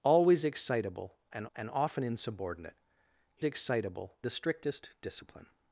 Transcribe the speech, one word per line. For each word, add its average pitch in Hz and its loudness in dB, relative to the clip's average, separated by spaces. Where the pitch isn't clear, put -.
Always 170 8
excitable 101 -2
and 110 -8
and 113 -8
often 139 0
insubordinate, 98 -6
he - -4
excitable 101 -2
the 120 -2
strictest - -4
discipline. - -12